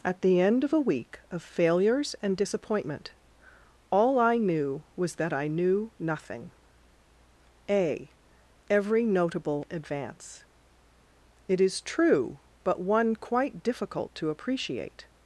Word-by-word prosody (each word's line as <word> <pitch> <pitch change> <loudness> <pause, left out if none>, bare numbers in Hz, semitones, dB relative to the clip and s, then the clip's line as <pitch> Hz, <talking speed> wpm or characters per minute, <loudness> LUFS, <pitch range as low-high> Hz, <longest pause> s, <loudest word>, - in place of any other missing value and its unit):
At 180 +1 -3
the 185 -2 +5
end 215 +9 +4
of 295 - -1
a 320 - +6
week 130 - -2
of 175 -3 -8
failures 195 - +2
and 200 -2 0
disappointment 205 - -3 0.8
all 240 +7 +5
I 235 0 +5
knew 155 -9 -1
was 175 -3 -3
that 160 0 -2
I 140 +2 -1
knew 185 +7 0
nothing 155 -7 -6 1.2
a 200 -2 0 0.6
every 205 +3 +3
notable 170 -7 0
advance 145 - -9 1.0
it 185 -1 +1
is 190 0 +3
true, 345 +3 +2 0.2
but - - 0
one 225 +4 +2
quite 240 -4 -2
difficult 225 -1 -4
to 160 - -3
appreciate! 255 +12 -5
190 Hz, 120 wpm, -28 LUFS, 165-225 Hz, 1.2 s, a